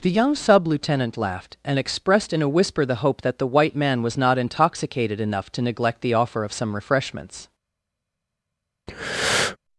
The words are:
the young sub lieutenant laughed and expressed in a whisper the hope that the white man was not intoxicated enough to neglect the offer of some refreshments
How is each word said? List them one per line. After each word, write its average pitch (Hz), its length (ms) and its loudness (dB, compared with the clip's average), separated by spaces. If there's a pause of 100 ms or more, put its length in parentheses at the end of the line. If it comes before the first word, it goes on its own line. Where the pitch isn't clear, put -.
the 185 80 2
young 233 240 2
sub 202 320 4
lieutenant 139 500 0
laughed 95 480 -6
and 143 140 0
expressed 190 560 0
in 160 80 0
a 143 80 0
whisper 156 380 2
the 123 180 -2
hope 135 160 0
that 127 160 -2
the 139 80 -2
white 143 300 2
man 139 260 0
was 117 160 -2
not 127 220 2
intoxicated 123 840 -2
enough 104 300 -4
to - 100 -6
neglect 117 400 -2
the 120 140 0
offer 117 280 0
of 104 80 -8
some 110 220 -4
refreshments - 760 -4 (2250)